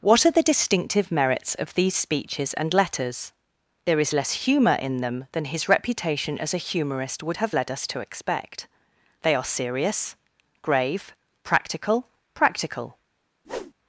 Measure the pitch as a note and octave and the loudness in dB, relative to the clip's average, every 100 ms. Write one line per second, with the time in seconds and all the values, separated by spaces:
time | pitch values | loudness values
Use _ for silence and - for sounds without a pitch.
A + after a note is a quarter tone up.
0 | G3+ A#3 E4 E4 D#4+ C#4+ - F#3 - G#3 | 8 8 8 6 4 2 2 2 2 0
1 | F#3 D#3+ C3 B2+ - - - - F#3 - | 0 2 2 2 -2 -6 -4 0 2 0
2 | - D3 - - C#3 - D#3+ F#3 G3 - | -2 -4 -4 -6 -4 -2 0 2 0 -2
3 | B2 - - _ _ _ _ _ - D#3 | -6 -6 -12 _ _ _ _ _ -2 0
4 | D3 D3 C3 - - C#4+ G#3+ C3+ C3+ B2+ | 2 0 0 -2 2 4 4 2 -2 -2
5 | B2 B2 C3+ E3 C#3+ D#3 - D#3+ - A#3 | -4 -6 -6 -6 -4 -6 2 2 2 -4
6 | E3+ D3 - D3 D3+ F3+ - E3+ C#3+ C3+ | -2 -2 -4 -4 -4 -4 -4 -2 -2 -2
7 | C3 - D#3 E3+ G#3+ D3+ B2+ C3+ - C3+ | -6 -6 -6 -2 0 0 -2 -6 -6 -8
8 | - - - D#3 - - - _ _ _ | -8 -8 -4 -4 -6 -16 -18 _ _ _
9 | _ _ D#3+ C#3 - - B2 B2+ E3+ - | _ _ 0 0 0 -4 -2 -2 -2 -2
10 | - - _ _ _ _ - C3+ B2+ F#3 | -6 -10 _ _ _ _ 0 2 2 -4
11 | - - _ _ - E3+ - E3 - A#3 | -8 -20 _ _ 0 0 0 -6 0 0
12 | - _ _ - D4+ - D#3 - A#2 - | 0 _ _ 0 0 2 -6 -6 -10 -14
13 | _ _ _ _ - - - _ | _ _ _ _ -12 -12 -12 _